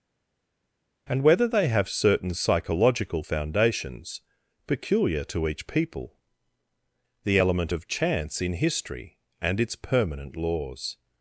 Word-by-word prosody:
and 130 +2 -1
whether 170 +11 +6
they 210 -7 +2
have 100 -5 +2
certain 90 -4 +2
psychological 90 0 +1
foundations 75 - -1 0.5
peculiar - - 0
to 80 -1 -3
each 75 - -6
people? 155 - -3 1.1
The 100 -1 +4
element 90 -2 +2
of 85 -1 -4
chance 75 +2 -1
in 90 0 -1
history 150 - -3 0.2
and 90 +6 0
its 115 -2 0
permanent 75 - -2
laws. 85 +1 -4
90 Hz, 110 wpm, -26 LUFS, 80-120 Hz, 1.1 s, whether